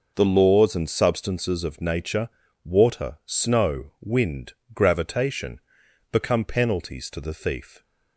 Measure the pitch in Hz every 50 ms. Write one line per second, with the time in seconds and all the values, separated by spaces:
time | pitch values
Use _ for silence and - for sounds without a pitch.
0 | _ _ _ - 101 98 95 95 95 95 98 104 110 101 - 90 80 76 - -
1 | 104 87 82 - - 104 92 85 - 92 90 82 85 78 - - 85 85 82 87
2 | - - - 107 113 - _ _ _ _ _ _ _ 85 90 98 110 120 113 -
3 | 78 62 76 _ _ - - - - 117 120 117 104 82 71 65 62 76 _ _
4 | - 98 120 127 117 85 71 67 60 - - _ _ _ 113 - 101 92 87 87
5 | 80 - - 123 127 139 - - 85 65 58 - _ _ _ _ _ _ _ _
6 | _ _ - 113 - - 123 117 107 - - 123 123 117 101 87 - - - 65
7 | - - - - 67 78 80 - - 85 71 62 - - - _ _ _ _ _
8 | _ _ _